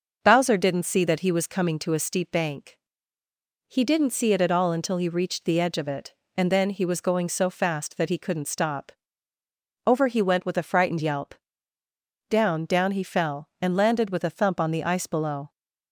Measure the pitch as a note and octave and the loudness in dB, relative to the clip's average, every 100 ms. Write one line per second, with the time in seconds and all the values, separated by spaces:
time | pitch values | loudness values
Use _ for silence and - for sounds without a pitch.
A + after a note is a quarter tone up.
0 | _ _ G#3 A#3+ C4 G3+ F#3 F3 - F#3+ | _ _ 6 6 6 2 2 0 0 0
1 | F3 D#3+ F#3 E3+ - - F3 D#3 - D#3 | 2 0 0 -2 -2 -2 -2 -2 -2 -2
2 | - F#3 E3+ E3+ D#3 C#3+ - _ _ _ | -2 -4 -2 -4 -4 -8 -16 _ _ _
3 | _ _ _ _ _ _ _ - B3 D#4+ | _ _ _ _ _ _ _ -2 0 2
4 | C#4 - A3+ F#3+ F3 F3 F3+ E3 E3 F3+ | 0 0 0 2 2 2 0 -2 -2 -2
5 | F3 E3+ F#3 - - E3 F3 E3 C#3+ C#3 | -2 -2 -4 -4 -2 0 -2 -4 -6 -8
6 | - _ _ - F3+ F#3+ F#3+ G3 F3 F3 | -12 _ _ -2 0 2 0 -2 -2 -2
7 | - F3+ F3 - F#3 - F3+ D#3 - - | 0 -2 -2 -2 -2 0 -2 -2 -8 -4
8 | E3 F3+ - D#3+ C#3+ - D#3+ C#3 - _ | -2 -2 -4 -6 -6 -4 -4 -4 -10 _
9 | _ _ _ _ _ _ _ _ - B3 | _ _ _ _ _ _ _ _ 0 2
10 | C4+ A3+ F#3 F3+ F3+ F3+ - F#3 F#3 E3 | 2 2 2 0 0 -4 0 0 2 0
11 | D3+ C#3+ - - _ _ _ _ _ _ | -2 -4 -8 -16 _ _ _ _ _ _
12 | _ _ _ G#3+ G#3+ D#3+ D#3+ F3+ F#3+ G3 | _ _ _ 0 2 0 0 0 2 -2
13 | F#3 F#3+ D#3+ C#3+ - _ F#3 F3+ G#3+ A#3 | -2 -2 -2 -4 -12 _ -2 2 2 2
14 | G#3 F3+ - - G3+ F3+ D#3+ D#3+ E3 F3+ | 0 -2 -4 0 0 0 -2 -2 -2 -4
15 | - D#3+ D#3 C#3+ C#3+ _ _ _ _ | -2 -4 -2 -6 -10 _ _ _ _